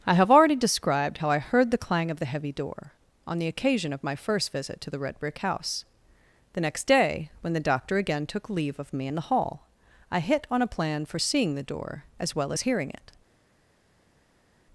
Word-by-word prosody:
I 185 - +5
have 185 +5 +6
already 300 +2 +10
described 145 - +1
how 150 -2 -1
I 145 - +4
heard 245 - +3
the 240 - +2
clang 170 -6 -1
of 160 -2 -5
the 165 - -2
heavy 145 0 -5
door, 140 0 -9 0.3
on 170 - -4
the 165 - -2
occasion 180 - 0
of 135 - -10
my 140 0 -3
first 210 +7 -1
visit 135 0 -7
to - - -9
the 140 - -6
red 140 -1 -7
brick 150 0 -6
house. - - -3 0.7
The 180 - -3
next 155 -2 -2
day, 235 - +4
when 170 - -3
the 160 - 0
doctor 130 +5 0
again 160 -7 -1
took 210 +7 -7
leave 150 -8 -3
of 145 +1 -11
me 135 -1 -4
in 135 +2 -5
the 165 - -5
hall, 255 - -1 0.4
I - - 0
hit 295 -1 +1
on 250 0 +1
a 245 - +3
plan 155 -6 -3
for 170 +3 -7
seeing 170 - +2
the 140 - -6
door 145 - -9 0.2
as 170 -4 -3
well 145 0 -2
as 160 - 0
hearing 255 0 -1
it. - - -18
160 Hz, 215 wpm, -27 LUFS, 145-215 Hz, 0.7 s, already